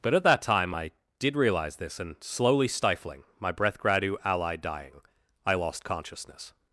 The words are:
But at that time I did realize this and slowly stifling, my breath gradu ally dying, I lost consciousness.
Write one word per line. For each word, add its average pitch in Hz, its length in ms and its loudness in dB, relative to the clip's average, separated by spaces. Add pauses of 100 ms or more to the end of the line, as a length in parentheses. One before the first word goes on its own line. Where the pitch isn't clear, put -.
But 117 120 2
at 180 100 4
that 160 180 6
time 92 320 2
I 80 200 -6 (280)
did 139 160 0
realize 92 400 2
this - 240 -10
and 85 220 -8
slowly 131 460 2
stifling, 85 560 -2 (160)
my 90 120 -4
breath 101 280 0
gradu 98 440 2
ally 87 320 0
dying, 73 460 -10 (440)
I 95 100 4
lost 85 280 -2
consciousness. - 720 -10 (200)